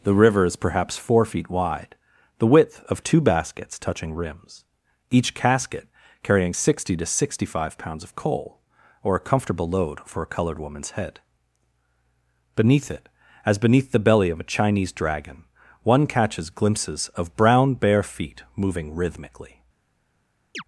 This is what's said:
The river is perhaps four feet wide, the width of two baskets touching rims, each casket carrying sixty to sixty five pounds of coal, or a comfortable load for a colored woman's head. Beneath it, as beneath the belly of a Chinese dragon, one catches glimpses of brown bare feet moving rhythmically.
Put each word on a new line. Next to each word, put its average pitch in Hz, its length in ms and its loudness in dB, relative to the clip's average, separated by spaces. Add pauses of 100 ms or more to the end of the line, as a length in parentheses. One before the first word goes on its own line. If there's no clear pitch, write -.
The 101 120 2
river 101 300 6
is 87 100 -2
perhaps 87 420 -4
four 113 280 2
feet 85 240 -8
wide, 87 460 -6 (440)
the 113 80 2
width 151 420 4
of - 140 -4
two 165 180 2
baskets 92 560 -2
touching 85 360 -8
rims, - 520 -12 (460)
each 123 240 2
casket - 520 -2 (360)
carrying 90 320 2
sixty - 420 -2
to 80 100 -6
sixty - 400 -4
five 80 320 -6
pounds 80 260 -12
of - 120 -20
coal, - 460 -8 (420)
or 95 140 0
a - 80 -6
comfortable 85 440 -2
load 85 360 -2
for - 180 -8
a - 100 -12
colored 82 260 -4
woman's 73 320 -12
head. - 280 -10 (1400)
Beneath 131 340 4
it, - 200 -12 (360)
as 104 120 2
beneath 120 340 4
the 107 140 0
belly 107 240 4
of 80 100 -4
a - 120 -12
Chinese 101 420 0
dragon, 78 500 -6 (400)
one 131 240 4
catches 104 420 -2
glimpses 104 680 -2
of 85 200 -6
brown 127 380 4
bare 104 300 2
feet - 400 -10 (120)
moving 87 400 -4
rhythmically. - 680 -8 (1040)